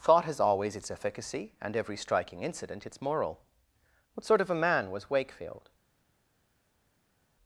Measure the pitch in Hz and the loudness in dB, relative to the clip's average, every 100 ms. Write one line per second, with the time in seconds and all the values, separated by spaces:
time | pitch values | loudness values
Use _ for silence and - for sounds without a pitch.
0 | - 170 160 143 101 98 104 98 - 95 | 8 6 6 2 4 4 0 -4 -8 -4
1 | 104 - - 139 214 _ 104 110 104 101 | -4 -4 -8 -8 -8 _ -4 -2 -2 -8
2 | - 98 87 90 135 - 90 95 113 - | 0 0 0 -6 -8 -6 -10 -10 -12 -8
3 | 135 151 92 73 _ _ _ _ _ _ | -4 -2 -2 -6 _ _ _ _ _ _
4 | _ - - 214 185 170 170 151 98 98 | _ -14 2 4 4 2 2 2 0 -6
5 | - 139 135 - 82 - _ _ _ _ | 0 0 0 -10 -12 -12 _ _ _ _
6 | _ _ _ _ _ _ _ _ _ _ | _ _ _ _ _ _ _ _ _ _
7 | _ _ _ _ | _ _ _ _